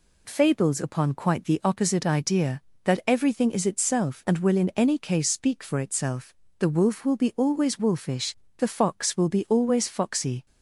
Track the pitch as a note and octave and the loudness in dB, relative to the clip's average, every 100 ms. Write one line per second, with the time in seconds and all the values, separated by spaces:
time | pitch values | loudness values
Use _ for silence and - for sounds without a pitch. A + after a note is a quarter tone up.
0 | _ _ - - D#4 D4 E3 C#3+ D3 - | _ _ -12 2 2 4 2 0 -4 -2
1 | D3 C#3 F3+ E3 - D#3 F#3+ F#3+ F#3 F#3 | -2 0 -2 -2 0 0 0 0 0 0
2 | E3+ D3+ D3 F#3+ C#3+ C3+ _ - - F#3 | 0 -2 0 0 0 -4 _ -6 0 0
3 | - B3 C#4+ A3+ A#3+ G3+ F#3 G3 - B3 | 2 2 0 0 0 0 -2 -2 -2 0
4 | D#3+ - - E3+ F#3 F#3+ F#3 - B3 D4+ | -2 -4 -2 0 2 2 0 2 2 0
5 | - F3 D3+ - C4+ B3+ - C#3 C3+ - | 0 -2 0 -2 -2 -2 -4 -4 -4 -4
6 | C#3 B2+ - _ - _ E3+ D#3 G#3 A3 | -4 -4 -10 _ -20 _ 0 4 2 2
7 | C4+ C4 A#3+ - C4+ D4 C#4+ - A3 E3+ | -2 0 0 0 0 0 -2 0 -2 0
8 | - B2+ - - - _ A#3+ - G#3 - | -4 -6 -6 -12 -20 _ -4 0 -2 0
9 | - - F3 G3 - A#3 A#3+ B3 - - | -6 0 0 0 0 0 2 0 -2 -6
10 | F3+ - C#3 B2 _ _ | -6 -4 -4 -6 _ _